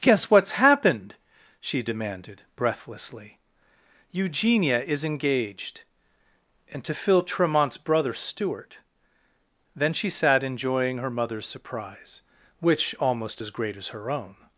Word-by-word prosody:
"Guess 225 -6 +7
what's 200 -2 +7
happened!" 260 - +4 0.4
she - - -3
demanded, 105 -4 -7
breathlessly. - - -5 0.7
"Eugenia 185 - +2
is 145 +4 -1
engaged! 135 -9 -3 0.9
And - - -9
to - - -1
Phil 190 +2 +3
Tremont's 155 -7 +1
brother 155 -3 0
Stuart!" - - -4 1.0
Then 150 +2 0
she 200 - +1
sat 135 -6 +4
enjoying 130 0 -2
her 130 +2 -5
mother's 115 -3 -4
surprise, - - -6 0.4
which 165 -2 +2
almost 115 -5 -2
as 110 -2 -6
great 105 -2 -6
as 95 - -4
her 110 +3 -11
own. 110 -10 -6
135 Hz, 120 wpm, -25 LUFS, 115-165 Hz, 1.0 s, Guess